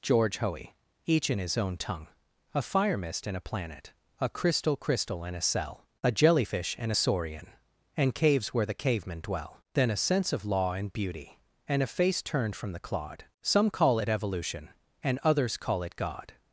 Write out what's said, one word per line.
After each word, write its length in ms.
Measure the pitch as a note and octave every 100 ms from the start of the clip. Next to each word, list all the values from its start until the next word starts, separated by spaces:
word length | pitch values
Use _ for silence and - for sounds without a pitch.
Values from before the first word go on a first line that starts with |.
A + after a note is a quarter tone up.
George 360 | - A#2+ A2 -
Hoey. 360 | G#2+ D#2+ - _ _ _
Each 240 | - D#3+ -
in 100 | G#2+
His 180 | F2+ -
Own 200 | G2 F2+
Tongue 300 | - E2+ D#2+ _ _ _ _
A 80 | D3
fire 360 | - F#3+ G#3 A2+
mist 300 | E2+ - G#2+
and 100 | F#2
a 40 |
planet, 520 | - G#2 E2+ D2 - _ _ _
A 100 | C3
crystal 460 | - F3 - -
crystal 480 | C#3+ - B2 - F2+
and 120 | E2+
a 60 | F2
cell, 440 | - - - - _ _
A 80 | B2
jellyfish 640 | A2 D#3 E3 A2 F#2 F2 -
and 120 | A#2
a 40 |
saurian, 560 | G#2+ - F#2+ E2 D#2 - - _ _ _ -
And 180 | C3+
caves 340 | - D#3 C#3 -
where 180 | A#2+ G2+
the 80 |
cavemen 440 | G2+ C#3 A#2 F#2 E2
dwell; 400 | F2+ E2+ D2+ - _
Then 180 | - B2
a 60 | G#2+
sense 340 | - F#3 F#3
of 140 | B2
law 280 | G2+ F#2+ F#2
and 200 | F#2 G2+
beauty, 480 | - F#2+ D#2+ - - _ _ -
And 160 | C#3
a 40 | C3+
face 360 | - F#3 F3+
turned 320 | - C#3 A2+
from 160 | - G#2
the 80 | E2+
clod, 460 | - F2 D2+ E2+ - _
Some 280 | - G3+ G#3+
call 280 | - D#3 A2+
it 100 | A#2
Evolution, 600 | G#2+ G#2 F#2 E2 D#2 D#2 _ _ _
And 160 | C#3+ B2+
others 320 | D#3 D3 A#2+ -
call 260 | - F#2+
it 140 | F2 -
God. 380 | E2+ - - - _